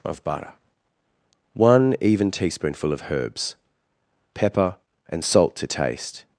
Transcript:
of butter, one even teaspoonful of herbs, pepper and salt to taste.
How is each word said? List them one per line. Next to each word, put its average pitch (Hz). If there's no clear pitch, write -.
of -
butter, -
one 127
even 101
teaspoonful 78
of 69
herbs, 64
pepper 98
and 82
salt -
to -
taste. -